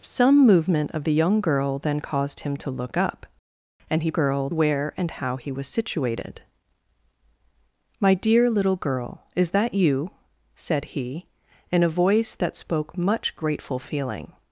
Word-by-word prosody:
Some 275 +3 +6
movement 165 - +4
of 155 - -5
the 155 - +1
young 175 +8 +3
girl 140 -6 0
then 150 0 -2
caused 140 -1 -3
him 140 -1 -4
to 140 - -6
look 125 -1 -6
up, - - -1 0.6
and 160 0 0
he 165 - 0
girl 140 -4 0
where 150 -3 +1
and 170 -3 -2
how 130 -2 -4
he 135 +2 -8
was 135 +1 -5
situated." 150 - -3 1.6
My 195 -1 +5
dear 230 +5 +4
little 195 -4 +1
girl, 130 -7 -5
is 180 -2 +1
that 205 +5 +1
you?" 165 -3 +1 0.4
said 150 -3 -2
he, 140 +6 -7 0.4
in 175 -1 +4
a 170 - +4
voice 195 +7 +2
that 175 - -2
spoke 160 +2 -3
much 200 +6 0
grateful 150 -4 -3
feeling. 130 - -6
155 Hz, 155 wpm, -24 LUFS, 140-190 Hz, 1.6 s, Some